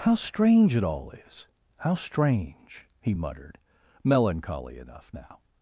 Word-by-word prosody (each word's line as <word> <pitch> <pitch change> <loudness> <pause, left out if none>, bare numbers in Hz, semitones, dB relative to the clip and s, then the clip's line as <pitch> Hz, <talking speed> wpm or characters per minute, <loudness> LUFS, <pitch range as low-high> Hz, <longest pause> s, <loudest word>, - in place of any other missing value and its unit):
"How 230 +1 +5
strange 220 - +4
it 115 - +1
all 75 -5 -5
is! - - -19 0.3
how 170 +4 0
strange!" 140 - -3
he 110 - -2
muttered, 85 -5 -8 0.5
melancholy 80 - 0
enough 65 0 -20
now. - - -18
115 Hz, 130 wpm, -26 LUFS, -, 0.5 s, How